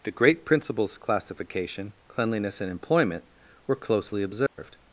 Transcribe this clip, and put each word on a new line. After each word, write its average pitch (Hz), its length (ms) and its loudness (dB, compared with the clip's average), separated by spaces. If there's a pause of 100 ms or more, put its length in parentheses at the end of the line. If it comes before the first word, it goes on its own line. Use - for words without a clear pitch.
The 104 80 -4
great 151 340 4
principles 113 520 0
classification, 95 960 -4 (140)
cleanliness, 110 540 -2
and 95 100 -4
employment 90 540 0 (420)
were 135 80 2
closely 104 480 0
observed. 104 540 -4 (160)